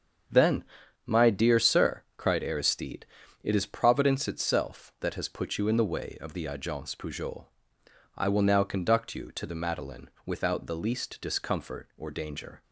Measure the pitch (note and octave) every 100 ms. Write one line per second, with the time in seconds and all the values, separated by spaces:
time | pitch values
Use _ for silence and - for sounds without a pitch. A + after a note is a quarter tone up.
0 | _ _ _ A#2+ D#3+ G2+ - - - _
1 | - A2 A#2+ F#2+ A2+ A#2 - E3+ - -
2 | _ - - F2 D2+ D2+ C#2 - C#2 -
3 | - - - _ - G#2 - - A#2+ B2+
4 | C#3 C3+ - - - A#2 A1 - - _
5 | E2+ F2+ F2 - F#2 - G#2 A2+ G#2 D#2+
6 | - - D2 E2+ D2+ C#2+ E2+ D2 C#2 -
7 | E2+ D#2 D2+ - - _ _ _ _ -
8 | _ - G2 G2+ G2+ G2+ G2 F#2+ F2+ A2+
9 | - - - - D2+ E2 E2+ D#2+ C#2 B1
10 | - _ - F2+ F2+ F2+ - E2 G#2 B2
11 | - - E2 - - F2+ - B1+ - _
12 | D#2 D2 D#2 C#2+ - - _